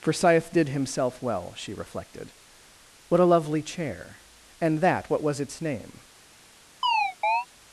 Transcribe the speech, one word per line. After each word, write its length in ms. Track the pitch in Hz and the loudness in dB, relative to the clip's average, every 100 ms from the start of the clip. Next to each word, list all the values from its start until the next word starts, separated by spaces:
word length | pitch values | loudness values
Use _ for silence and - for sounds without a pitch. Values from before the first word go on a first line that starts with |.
Forsyth 500 | - 156 180 165 156 | 0 2 4 4 4
did 180 | 170 151 | 0 0
himself 520 | 139 131 - 127 - | -2 -4 -2 -2 -2
well, 320 | 127 98 90 | -4 -4 -6
she 180 | - - | -12 -12
reflected. 600 | 92 85 101 95 - - - - - - - - - - | -10 -10 -10 -12 -16 -16 -18 -20 -20 -20 -20 -20 -20 0
What 120 | 170 | 4
a 40 | |
lovely 360 | 180 170 151 156 | 6 6 4 -4
chair! 560 | 147 - 151 87 - - - - - - | -4 -8 -8 -8 -14 -20 -20 -20 -20 -2
And 220 | 165 156 | 0 2
that, 280 | 175 117 - | 2 2 0
what 140 | 151 | 0
was 160 | 151 139 | 0 -2
its 220 | 139 - | -6 -6
name 400 | 160 117 - - - - - - - - - - 1017 906 807 740 855 - - - - | -6 -6 -10 -20 -20 -20 -20 -20 -20 -20 -20 -6 -2 0 -2 -2 -2 -2 -4 -18 -20